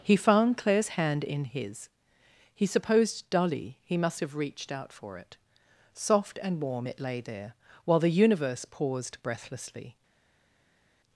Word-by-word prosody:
He 205 Hz, -, +7 dB
found 220 Hz, +5 st, +5 dB
Claire's 210 Hz, +1 st, +2 dB
hand 150 Hz, -4 st, -1 dB
in 145 Hz, 0 st, -4 dB
his. 105 Hz, -4 st, -9 dB, 0.6 s
He 205 Hz, -, 0 dB
supposed 225 Hz, +2 st, +2 dB
dully 170 Hz, -8 st, -1 dB
he 175 Hz, -, -3 dB
must 170 Hz, -1 st, -1 dB
have 155 Hz, -4 st, -6 dB
reached 145 Hz, -1 st, -6 dB
out 135 Hz, -1 st, -8 dB
for 100 Hz, -4 st, -14 dB
it. 90 Hz, -, -19 dB, 0.6 s
Soft 205 Hz, -1 st, +1 dB
and 180 Hz, -5 st, -3 dB
warm 125 Hz, -3 st, -4 dB
it 125 Hz, -, -9 dB
lay 125 Hz, -2 st, -5 dB
there, 115 Hz, -1 st, -12 dB, 0.3 s
while 165 Hz, -1 st, +5 dB
the 170 Hz, +1 st, +3 dB
universe 165 Hz, -, +3 dB
paused 130 Hz, -4 st, -5 dB
breathlessly. 120 Hz, -2 st, -9 dB
160 Hz, 145 wpm, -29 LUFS, 130-200 Hz, 0.6 s, He